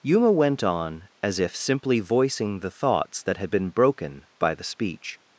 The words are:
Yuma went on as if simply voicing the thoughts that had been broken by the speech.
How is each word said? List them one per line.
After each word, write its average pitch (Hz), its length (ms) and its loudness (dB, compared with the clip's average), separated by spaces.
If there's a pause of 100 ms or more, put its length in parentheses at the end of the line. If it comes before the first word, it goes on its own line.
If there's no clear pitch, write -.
Yuma 214 280 4
went 143 320 2
on 85 440 -2 (140)
as 98 160 0
if 90 180 0
simply 131 440 0
voicing 110 600 0
the 92 100 -6
thoughts - 500 -2
that 98 160 -2
had 92 140 -6
been 95 200 0
broken 82 560 0 (140)
by 82 160 2
the 90 80 -16
speech. - 560 -8 (180)